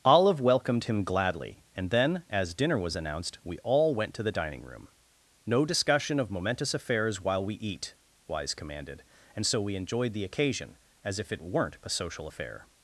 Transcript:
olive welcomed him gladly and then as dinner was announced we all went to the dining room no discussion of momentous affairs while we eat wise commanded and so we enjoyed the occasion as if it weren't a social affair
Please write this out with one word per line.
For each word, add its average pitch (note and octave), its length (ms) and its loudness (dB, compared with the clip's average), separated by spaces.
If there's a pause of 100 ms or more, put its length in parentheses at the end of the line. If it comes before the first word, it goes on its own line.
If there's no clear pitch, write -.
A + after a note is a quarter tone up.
olive E3 380 8
welcomed B2 440 4
him G#2+ 180 0
gladly F2+ 580 0 (140)
and F#2+ 160 -4
then D3+ 360 2
as F#2 280 -2
dinner C#3 240 2
was F2 160 -2
announced D#2+ 480 -6
we F2 160 -8
all D3 340 2
went G#2+ 220 -2
to A2+ 80 -6
the G#2+ 80 0
dining D#2 320 -4
room A#1+ 260 -16 (560)
no A#2+ 180 4
discussion D3 560 2
of G#2+ 120 -2
momentous A2 420 -2
affairs A2 480 -2
while F#2+ 240 0
we G#2+ 100 -4
eat G2+ 380 -8 (340)
wise D2+ 280 -4
commanded D2 480 -10 (320)
and G#2+ 100 -4
so A2+ 160 2
we G2+ 140 -2
enjoyed A#2 380 -2
the G#2 100 -4
occasion B2 560 -2 (240)
as G#2 160 -4
if G#2+ 120 -6
it G2+ 80 -4
weren't F#2+ 440 -4
a - 60 -10
social E2 380 -6
affair B1+ 400 -10 (180)